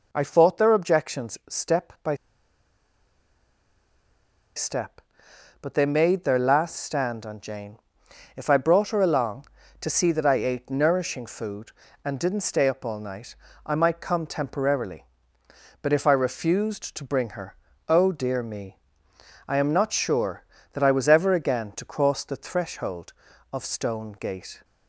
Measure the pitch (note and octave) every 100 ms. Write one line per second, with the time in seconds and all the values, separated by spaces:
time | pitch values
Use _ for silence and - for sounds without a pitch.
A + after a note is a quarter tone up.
0 | _ D3 C#3 E3+ E3+ - A3 G#3+ E3+ D#3+
1 | - - A#2 - - - - E3 _ -
2 | D#3+ D3 _ _ _ _ _ _ _ _
3 | _ _ _ _ _ _ _ _ _ _
4 | _ _ _ _ _ - - C3 G2+ -
5 | _ _ _ - - _ C#3+ D3 C#3+ D3
6 | E3+ F#3 D3+ B2+ B2+ C#3+ E3+ - - D3
7 | B2+ A2+ A2 G#2+ - G#2 G#2 G#2+ _ _
8 | _ - - - - C#3 D#3 F3+ G#3 G#3+
9 | F#3 C#3+ A#2 G#2 - _ - - D#3+ -
10 | F3 D#3 D3 C3 B2 B2+ - C3+ D3+ F3+
11 | E3 C3+ A#2 - A2 G2+ A2 _ - _
12 | D3 C#3 F3 G#3 - D#3+ C3+ B2+ B2 G#2+
13 | G#2+ G2 A#2 - - - - D3+ E3 E3
14 | - F3 D#3 - C#3 C#3+ C3+ C#3 G#2+ D#2+
15 | _ _ _ _ _ - - _ C#3+ C#3+
16 | D#3 C3+ B2+ - E3 F#3 G#3+ G#3 - -
17 | C#3 C3+ A#2 - F#2+ - _ _ - D#3+
18 | F#3+ E3 B2+ B2+ A#2 G#2+ F#2+ _ _ _
19 | _ _ - - - C#3 C#3+ D#3+ A3 -
20 | - C3+ G#2 F2 _ _ _ C3+ C#3 C3+
21 | B2+ D#3 F#3+ F3+ C#3 B2 G#2+ - - -
22 | C#3+ C#3 - C3+ - F3+ E3 - A2 F2+
23 | E2+ _ _ _ _ C3+ - - B2 A2
24 | A2 G2+ G#2+ F#2+ - - _ _